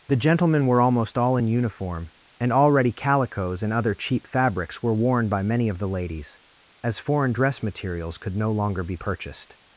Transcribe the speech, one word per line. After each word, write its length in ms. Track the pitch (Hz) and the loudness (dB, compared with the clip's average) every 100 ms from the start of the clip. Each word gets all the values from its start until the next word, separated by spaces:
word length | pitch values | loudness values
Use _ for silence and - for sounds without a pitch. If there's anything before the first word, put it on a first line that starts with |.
| - | 0
The 80 | |
gentlemen 520 | 135 147 165 175 151 135 | 0 2 4 4 4 4
were 140 | 123 | 4
almost 360 | 123 120 110 127 | 4 4 0 0
all 200 | 123 127 | 2 2
in 100 | 113 | 2
uniform, 640 | 117 120 - 92 85 82 - - - | 2 0 -4 -6 -6 -8 -14 -20 -4
and 120 | 123 | 0
already 400 | 127 147 143 123 | 4 6 6 2
calicoes 720 | - 139 139 123 - 92 90 | 0 0 2 0 -2 -4 -2
and 100 | 107 | -2
other 220 | 113 110 | 0 0
cheap 320 | 98 - 123 - | -2 -2 -4 -2
fabrics 560 | 131 127 90 85 - | 0 0 0 -6 -4
were 120 | 120 | -2
worn 340 | 110 120 123 110 | 2 2 2 2
by 140 | 101 | 0
many 260 | 101 117 113 | 0 0 0
of 100 | 90 | -2
the 100 | 98 | -4
ladies, 520 | 92 87 80 76 - - - - - | -4 -4 -8 -10 -16 -20 -20 -20 -8
as 160 | 120 107 | -6 -4
foreign 340 | - 147 135 | -2 0 0
dress 300 | 113 135 131 | 2 0 0
materials 560 | 107 - 95 87 82 - | -6 -6 -6 -6 -6 -8
could 180 | - 95 | -6 -4
no 140 | 110 | -2
longer 320 | 107 104 92 | 0 -2 -2
be 140 | 90 | -4
purchased. 640 | 90 - 90 - - - - - | -6 -6 -6 -8 -12 -14 -18 -20